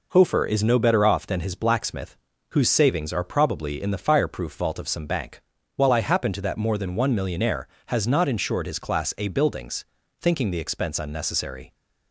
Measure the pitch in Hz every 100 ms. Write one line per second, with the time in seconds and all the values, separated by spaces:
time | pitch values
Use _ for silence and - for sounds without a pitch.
0 | _ 185 180 87 - 104 110 123 117 110
1 | 104 82 - 92 87 87 113 117 - 69
2 | 67 - _ _ _ 147 123 - 147 87
3 | 76 85 87 143 147 82 76 73 101 101
4 | - 151 82 - 80 - 82 80 80 82
5 | 78 90 62 - _ _ _ - 135 120
6 | 98 185 110 98 95 82 110 104 92 90
7 | 139 110 95 87 113 71 - _ - 120
8 | 101 147 165 113 - 104 85 82 - 87
9 | 73 - 104 90 147 69 60 - - _
10 | _ _ 170 170 113 87 76 - 85 -
11 | 73 78 76 82 71 65 69 _ _ _
12 | _